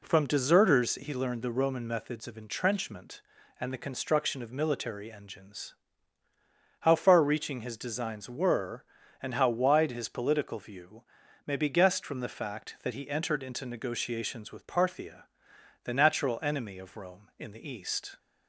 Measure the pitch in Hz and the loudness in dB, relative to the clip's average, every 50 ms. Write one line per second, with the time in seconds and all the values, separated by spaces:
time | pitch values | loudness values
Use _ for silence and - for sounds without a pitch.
0 | - - - 160 151 127 151 139 127 135 165 185 220 196 147 123 120 113 - - | 0 4 4 4 4 4 2 0 4 6 8 8 8 8 6 6 6 2 -4 -6
1 | - 147 139 127 131 127 123 117 113 123 117 127 135 135 135 123 120 113 117 113 | -6 -6 -2 -2 -2 -2 -2 -2 -4 -2 0 0 0 0 0 -4 -4 -4 -4 -4
2 | - - 135 113 - 123 104 110 107 107 - - - 190 208 190 - - 107 90 | -4 -6 -10 -8 -8 -12 -12 -12 -12 -10 -6 0 2 2 2 2 -4 -8 -10 -12
3 | 98 - - - _ _ _ - - _ _ _ 123 131 131 - - 143 131 - | -12 -14 -18 -18 _ _ _ -20 -20 _ _ _ -6 -6 -6 -6 -6 -6 -6 -6
4 | - - 156 151 - - - 135 120 113 120 139 151 160 143 - - 120 104 104 | 0 2 2 2 2 0 -6 -6 -8 -8 -4 -2 0 0 0 -2 -2 -8 -6 -8
5 | 101 110 110 104 101 98 - 101 95 98 101 - - - - _ _ _ _ _ | -10 -12 -12 -14 -14 -16 -16 -16 -16 -16 -14 -14 -14 -14 -16 _ _ _ _ _
6 | _ _ _ _ _ _ _ _ _ _ _ _ _ _ _ _ - 160 165 - | _ _ _ _ _ _ _ _ _ _ _ _ _ _ _ _ 4 4 4 6
7 | - 196 180 170 147 143 151 156 - - 139 123 110 123 117 - - 123 107 113 | 8 8 8 8 8 4 2 0 -2 -6 -6 -6 -6 -8 -8 -8 -8 -8 -6 -4
8 | 120 113 110 104 101 - 123 131 180 185 151 110 95 90 110 131 _ _ _ _ | -4 -6 -6 -8 -10 -12 -6 0 2 2 2 2 0 -4 -8 -10 _ _ _ _
9 | - - _ _ - 131 120 127 135 123 117 113 127 135 147 156 160 143 120 120 | -20 -20 _ _ -6 -4 0 2 2 2 4 4 4 6 6 6 4 2 -2 -6
10 | 113 - _ - 120 135 151 151 131 - 120 104 - - 101 90 87 92 107 113 | -8 -6 _ -2 0 2 2 2 0 -2 -8 -10 -8 -12 -14 -14 -14 -16 -18 -20
11 | _ _ _ _ _ _ - _ _ - 143 135 151 143 131 170 180 190 180 - | _ _ _ _ _ _ -20 _ _ -6 -2 -2 -2 0 4 6 6 6 4 0
12 | - - 143 127 123 120 - - 113 104 104 107 - - - _ _ 135 107 135 | -6 -6 -6 -4 -4 -6 -4 -6 -6 -6 -6 -8 -10 -14 -18 _ _ -6 -6 -6
13 | 139 143 143 156 165 - 156 139 135 131 123 - 131 123 120 113 131 123 117 - | -8 -4 -4 -4 0 -2 -2 -2 -2 -6 -8 -8 -6 -6 -8 -6 -4 -4 -4 -4
14 | - - 117 113 110 - - 117 107 - - 101 _ - - 175 185 180 - - | -4 -4 -4 -4 -4 -6 -6 -8 -12 -12 -14 -14 _ -4 0 0 0 0 0 -8
15 | 98 82 85 92 - _ _ _ _ _ - - - - _ _ _ - 120 135 | -12 -12 -12 -18 -20 _ _ _ _ _ -20 -20 -20 -20 _ _ _ -4 2 4
16 | 147 156 - - - 131 117 - - 147 151 143 117 101 95 92 95 92 - 110 | 4 4 4 2 0 -2 -2 0 -2 -2 -2 -2 -6 -6 -8 -10 -12 -12 -12 -12
17 | 98 92 90 98 104 _ _ _ - 110 101 - - 151 127 101 87 - - - | -12 -12 -14 -16 -20 _ _ _ -14 -12 -12 -12 -10 -10 -10 -8 -8 -6 -6 -6
18 | - - - _ _ _ _ _ _ | -6 -10 -16 _ _ _ _ _ _